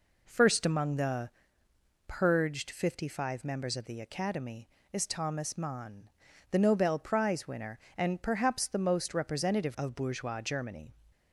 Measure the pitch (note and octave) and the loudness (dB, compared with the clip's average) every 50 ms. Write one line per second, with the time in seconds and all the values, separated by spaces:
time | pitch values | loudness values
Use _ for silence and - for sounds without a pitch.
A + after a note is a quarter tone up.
0 | _ _ _ _ _ - - - A#3+ A3 - - - E3 D#3 D3+ D3 D3 C#3+ C#3 | _ _ _ _ _ -10 4 6 6 6 6 4 2 2 2 2 0 0 0 0
1 | C#3 C3+ C3 B2 A#2+ A#2+ _ _ _ _ _ _ _ _ _ _ _ _ _ _ | 0 0 0 -2 -6 -8 _ _ _ _ _ _ _ _ _ _ _ _ _ _
2 | _ - - - F#3+ F3 E3+ E3 D#3+ D#3 D3 C#3 - - - - - E3+ - - | _ -12 -2 2 4 4 6 4 4 2 -2 -6 -8 -10 -6 -2 -2 -2 0 -2
3 | D#3+ C#3+ - - C#3 C3 C3 B2 - C#3+ C#3 C3+ C3 B2+ A#2+ B2+ A2+ - A#2 A#2 | -8 -6 -4 -4 -4 -4 -4 -4 -4 -4 -4 -2 -2 -4 -4 -4 -6 -8 -10 -10
4 | A2 _ - - F#3 G3+ G3 D#3 C3 A#2+ A2+ B2 A2+ _ _ _ _ _ - G3+ | -10 _ -4 -4 -2 -2 -2 -4 -6 -6 -10 -12 -14 _ _ _ _ _ -4 -4
5 | - - - F3 D#3+ D#3 D#3 D#3 D3+ - - - E3 D3+ C3 B2 A#2 G#2+ G#2 G2+ | -4 -2 -2 -4 -2 -2 -2 -4 -4 -6 -6 -4 -6 -6 -6 -8 -10 -12 -14 -16
6 | G2+ - _ _ _ - - - - _ - F#3 G3+ G#3+ G#3+ F#3 F#3 E3+ D#3 D3+ | -20 -20 _ _ _ -20 -20 -20 -6 _ 4 6 6 6 6 6 4 4 4 0
7 | - - A3 A3 A3 G#3+ F#3 D3+ - - C3 A#2 A2 G#2+ A2 - - - - - | 0 0 0 2 2 2 0 -2 -4 -8 -8 -6 -6 -8 -10 -12 -18 -14 -4 0
8 | F3+ F3+ F3+ F3+ - A3+ A3+ G3+ A#3 C4 B3+ - - - - G3 F#3+ F3+ F3+ F3 | 0 0 0 0 0 -2 0 2 2 2 2 0 -4 -2 0 0 4 4 2 2
9 | - - - E3+ D3+ - D3+ C#3+ E3 F3+ G3+ G#3+ E3+ D3 B2 - C#3+ C3+ A#2+ - | 0 -2 -2 -2 -2 -2 -2 0 2 2 2 2 0 -2 -4 -4 -6 -4 -2 -2
10 | C3+ C3 B2+ - - A#2+ A2+ A2+ A2 - C#3+ C#3 B2+ A#2 G2 D#2 D#2 - - - | -2 -2 -2 -4 -4 -4 -6 -4 -4 -4 -4 -4 -4 -6 -8 -12 -14 -16 -20 -20
11 | _ - _ _ _ _ | _ -20 _ _ _ _